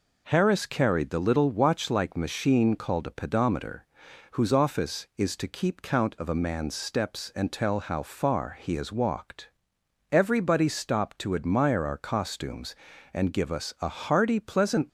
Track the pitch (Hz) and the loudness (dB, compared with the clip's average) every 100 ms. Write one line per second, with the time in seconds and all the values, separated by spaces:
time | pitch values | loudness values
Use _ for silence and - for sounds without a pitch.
0 | _ _ - 156 208 196 - - 127 85 | _ _ 0 4 4 2 -2 0 2 4
1 | 69 82 92 127 143 104 143 165 - 113 | 0 0 2 4 2 4 2 2 0 0
2 | 90 - 80 - 139 127 113 107 - 87 | 0 -2 -4 0 4 6 4 2 -2 -2
3 | 71 - 78 110 123 87 55 - _ _ | -4 -8 -2 0 2 0 -4 -14 _ _
4 | - - - - 110 135 147 - 76 - | -20 -20 -8 -2 2 4 2 0 -4 -6
5 | - - 98 - - - 185 - - 131 | -10 -2 -2 -2 -8 -2 -2 -2 -2 0
6 | 110 - 82 82 85 82 78 - - - | 0 -2 -4 0 0 -2 -4 -6 -4 -2
7 | - - - - 98 - 107 101 - 82 | -4 -6 -10 -4 -4 0 0 -2 -2 -6
8 | 71 - 139 110 62 - - 78 71 110 | -6 -2 0 0 -4 -8 -4 -4 -4 -2
9 | 117 64 - - - _ _ _ _ _ | -2 -2 -10 -20 -20 _ _ _ _ _
10 | _ 156 196 233 170 165 156 - - 113 | _ 2 4 0 2 2 2 0 -2 0
11 | 101 - 104 87 85 107 143 107 73 71 | -2 -4 -4 -2 2 2 4 2 0 -4
12 | - 110 95 - 67 60 - - - - | -4 -4 -4 -8 -8 -8 -12 -16 -20 -20
13 | - - 92 98 80 80 - - 85 - | -10 -2 0 0 -2 -4 -6 -6 -6 -6
14 | - 156 220 226 - 190 202 202 - | 0 2 2 0 0 0 2 0 0